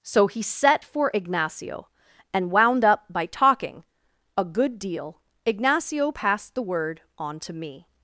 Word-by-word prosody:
So 205 -3 +4
he 225 +3 -8
set 280 +7 +4
for 290 -2 -2
Ignacio 175 -5 -4 0.5
and 180 -2 -1
wound 230 +4 +5
up 210 0 +5
by 170 -2 -3
talking 270 +7 +2 0.5
a 195 - +1
good 235 +7 -2
deal. 165 -6 -9 0.3
Ignacio 285 +6 +1
passed 205 -8 -2
the 255 - -3
word 165 -5 -5 0.2
on 150 -1 -8
to 180 - -9
me. 160 -4 -13
200 Hz, 150 wpm, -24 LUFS, 170-255 Hz, 0.5 s, wound